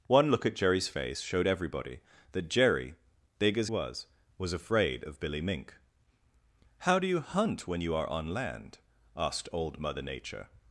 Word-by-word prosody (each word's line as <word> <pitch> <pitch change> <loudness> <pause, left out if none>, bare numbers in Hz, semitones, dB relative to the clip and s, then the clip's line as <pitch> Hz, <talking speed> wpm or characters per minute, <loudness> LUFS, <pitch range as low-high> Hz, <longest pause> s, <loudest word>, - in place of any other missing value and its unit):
One 140 +3 +8
look - - +3
at 115 -1 +2
Jerry's 95 -2 +4
face - - -4
showed 90 0 +1
everybody 85 -9 -2 0.3
that 90 -4 -4
Jerry, 65 -4 +4 0.4
big 105 +1 +4
as 115 -1 +1
was, 105 - -3 0.3
was 90 -1 -3
afraid 85 -8 +1
of - - -12
Billy 75 +1 -3
Mink. 95 +3 -5 1.0
"How 185 +1 +5
do 190 - 0
you 180 -3 +2
hunt 210 - -1
when 85 -1 -3
you 85 -1 -1
are 80 - 0
on 80 +1 -4
land?" - - -6 0.4
asked - - -2
Old 80 -4 -4
Mother - - -4
Nature. 65 -2 -9
90 Hz, 170 wpm, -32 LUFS, 80-115 Hz, 1.0 s, One